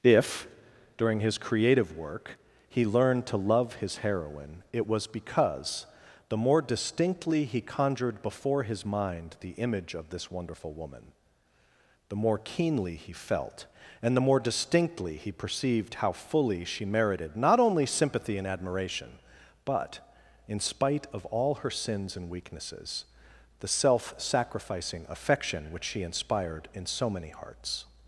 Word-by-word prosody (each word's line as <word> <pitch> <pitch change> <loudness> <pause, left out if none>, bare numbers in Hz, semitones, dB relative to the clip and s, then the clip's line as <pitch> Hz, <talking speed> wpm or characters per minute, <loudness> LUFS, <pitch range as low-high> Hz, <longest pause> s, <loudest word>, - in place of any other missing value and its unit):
If, - - +7 0.5
during 115 -1 +3
his 110 0 +2
creative 115 -4 +4
work, 80 0 -10 0.3
he 120 - +2
learned 125 +3 +4
to 120 - 0
love 115 +5 +3
his 100 -3 -5
heroine, 80 -4 -4
it 115 -2 0
was 110 -1 +1
because, 110 -1 0 0.4
the 110 - -1
more 135 +8 +6
distinctly 165 -3 +1
he 125 -3 -2
conjured 125 0 -1
before 140 +6 0
his 110 -4 -5
mind 95 -6 -4
the 90 - -10
image 100 -5 -3
of 80 -1 -9
this 90 -1 -8
wonderful 85 -3 -9
woman, 75 -5 -13 1.0
the 100 - -7
more 110 0 +2
keenly 130 - -1
he 80 0 -15
felt - - -4 0.3
and 120 +2 +3
the - - +6
more 135 +1 +6
distinctly 120 - +1
he 100 +7 -7
perceived 115 -2 -1
how - - +1
fully 110 - 0
she 105 - -4
merited 100 -5 0
not 150 - +7
only 195 - +6
sympathy 125 -6 +1
and 95 0 -4
admiration, 95 0 -4 0.5
but, - - -2 0.5
in 105 -1 -5
spite 135 +9 +1
of 100 -3 -9
all 130 +6 +1
her - - -4
sins 100 -5 -3
and 90 -3 -9
weaknesses, 90 -5 -8 0.6
the - - -8
self - - +4
sacrificing - - -2
affection 80 -1 0
which 85 - -10
she 100 - -3
inspired 85 -1 -3
in 95 -4 -10
so 125 +7 0
many 90 -7 -7
hearts. - - -7
105 Hz, 145 wpm, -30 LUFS, 90-125 Hz, 1.0 s, If